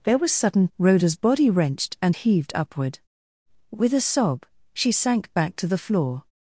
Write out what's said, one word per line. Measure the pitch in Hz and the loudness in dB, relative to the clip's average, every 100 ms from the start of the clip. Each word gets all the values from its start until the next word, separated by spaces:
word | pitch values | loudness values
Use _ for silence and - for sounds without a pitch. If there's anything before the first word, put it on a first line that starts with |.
There | - 262 | 0 0
was | 330 | 0
sudden. | - 196 202 180 - | 0 0 2 0 2
Rhoda's | 180 190 170 160 | 2 4 2 0
body | 220 277 277 | 0 2 2
wrenched | 180 147 135 - - | 2 0 -2 -8 -2
and | 180 | -2
heaved | 170 233 190 143 - | 0 2 0 0 -6
upward. | 156 - 135 - _ _ _ _ _ - _ | -6 -4 -6 -6 _ _ _ _ _ -20 _
With | 214 240 | -4 0
a | 269 | 0
sob, | - - 208 131 - _ - | -2 0 0 -2 -10 _ -18
she | - 247 | -4 -2
sank | 214 254 240 - | 0 0 -2 -2
back | - 160 - | -4 -4 -4
to | 170 | -4
the | 185 | -4
floor. | - 202 135 127 _ _ | -2 -2 -2 -6 _ _